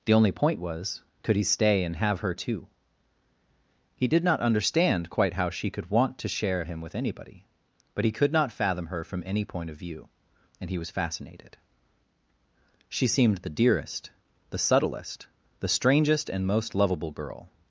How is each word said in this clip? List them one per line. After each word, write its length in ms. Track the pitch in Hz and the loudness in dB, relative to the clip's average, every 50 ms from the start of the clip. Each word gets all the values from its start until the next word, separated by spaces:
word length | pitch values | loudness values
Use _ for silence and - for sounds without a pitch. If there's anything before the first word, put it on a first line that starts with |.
| _ | _
The 80 | 110 110 | 6 6
only 180 | 110 113 101 | 6 6 4
point 280 | 92 - 143 160 165 - | 4 2 0 0 0 0
was, 440 | 87 85 80 82 98 - - - _ _ _ _ - | -4 -6 -6 -6 -6 -8 -10 -12 _ _ _ _ 0
could 120 | - 104 | 2 2
he 80 | 101 101 | 2 2
stay 400 | - - - 107 107 104 95 90 | 0 0 2 4 4 4 4 2
and 140 | 82 85 | -2 -2
have 240 | 80 110 104 101 85 | 0 0 0 0 0
her, 120 | - 98 85 | -2 -4 -4
too? 340 | - - - 113 87 - _ _ _ _ _ _ _ _ _ _ _ _ _ _ _ _ _ _ _ _ _ _ _ _ _ _ | -4 -4 -6 -6 -6 -6 _ _ _ _ _ _ _ _ _ _ _ _ _ _ _ _ _ _ _ _ _ _ _ _ _ _
He 120 | _ 127 | _ 0
did 160 | 120 151 170 165 | 2 2 2 4
not 160 | 180 160 - | 2 2 2
understand 720 | - 117 110 107 104 - - 160 180 175 107 87 90 92 | 2 2 2 2 0 2 2 2 2 4 2 0 -2 -2
quite 220 | - - 101 92 85 | 0 2 2 2 2
how 180 | 95 90 87 | 0 -2 -2
she 180 | 85 - - 101 | -2 -4 -6 -4
could 220 | - - 87 85 | -4 -4 -6 0
want 260 | 101 113 131 127 127 | 2 2 2 2 -2
to 100 | - - | -8 -8
share 360 | 104 - - 110 98 92 90 82 | -6 -4 -2 -2 -2 0 -2 -2
him 180 | 82 85 82 | -4 -6 -8
with 140 | 80 82 - | -8 -6 -6
anybody, 500 | 110 139 117 - - - - - - _ _ _ _ _ _ _ _ _ _ _ | -4 -4 -4 -6 -8 -14 -16 -18 -20 _ _ _ _ _ _ _ _ _ _ _
but 120 | - 104 | 0 0
he 60 | 113 | 0
could 200 | 110 - 147 139 | 4 4 2 4
not 200 | 151 160 151 123 | 4 2 2 0
fathom 360 | - - 107 98 90 85 85 | -2 0 0 0 0 0 -2
her 160 | 80 92 85 82 | -4 -4 -6 -4
from 180 | - - 92 - | -4 -6 -6 -4
any 200 | 92 98 107 104 | -2 -2 -2 -2
point 240 | - - 87 85 80 | -2 -4 -6 -6 -6
of 60 | 78 | -8
view, 340 | 76 87 87 80 76 58 _ _ _ _ _ _ _ _ _ _ _ | -8 -8 -8 -8 -10 -12 _ _ _ _ _ _ _ _ _ _ _
and 120 | - 82 | -6 -4
he 80 | 92 85 | -4 -4
was 100 | 82 - | -4 -4
fascinated. 680 | - 95 87 82 - - 69 - - - - - - _ _ _ _ _ _ _ _ _ _ _ _ _ _ _ _ _ _ _ _ _ _ _ _ _ _ _ | -2 -2 -2 -2 -4 -10 -12 -14 -16 -20 -20 -20 -20 _ _ _ _ _ _ _ _ _ _ _ _ _ _ _ _ _ _ _ _ _ _ _ _ _ _ _
She 160 | - - 131 | -2 -2 0
seemed 320 | 117 - - 123 113 101 | 0 4 4 4 4 4
the 120 | 92 - 82 | 2 -4 -8
dearest, 600 | 76 - 117 123 104 78 - - - - - - _ _ _ _ _ _ _ _ | 0 2 4 4 4 2 0 -6 -12 -12 -12 -14 _ _ _ _ _ _ _ _
the 80 | - | -6
subtlest, 680 | 92 - - 127 135 - 82 64 55 - - - - - _ _ _ _ _ _ _ | -6 0 2 2 2 2 0 -4 -8 -10 -12 -14 -14 -16 _ _ _ _ _ _ _
the 80 | - | -4
strangest 600 | 95 - - - 131 139 151 151 143 156 151 - - | -4 -4 2 2 4 4 4 4 2 2 0 0 -4
and 180 | - 95 95 | -4 -2 0
most 260 | 95 101 113 110 - - | 0 0 0 -2 -2 2
lovable 380 | 98 101 90 90 78 85 78 | 2 2 2 2 -2 -4 -8
girl. 400 | 76 - 76 65 - - - 90 _ _ _ _ | -6 -8 -8 -8 -10 -12 -16 -20 _ _ _ _